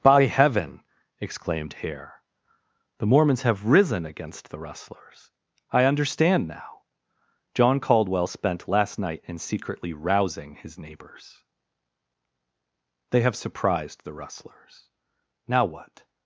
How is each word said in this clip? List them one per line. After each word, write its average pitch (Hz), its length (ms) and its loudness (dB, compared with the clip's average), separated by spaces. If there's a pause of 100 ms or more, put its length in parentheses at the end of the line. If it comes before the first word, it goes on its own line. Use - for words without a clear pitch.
"By 139 220 8
Heaven!" 104 580 2 (360)
exclaimed 80 640 -6
Hare. 71 420 -10 (760)
"The - 80 -4
Mormons 139 380 4
have 104 240 0
risen 131 360 4
against 80 460 -12
the - 80 -10
rustlers. - 720 -16 (400)
I 127 140 4
understand 147 640 2
now. - 340 -14 (720)
John 127 260 2
Caldwell 95 460 2
spent 90 420 -4
last 101 300 0
night 85 280 -4
in 87 120 -10
secretly 90 560 -6
rousing 80 640 -2
his - 240 -16
neighbors. - 640 -18 (1700)
They 123 100 4
have 120 140 0
surprised 85 680 -4
the 78 100 -12
rustlers. - 760 -18 (580)
Now 123 180 2
what?" - 380 -14 (220)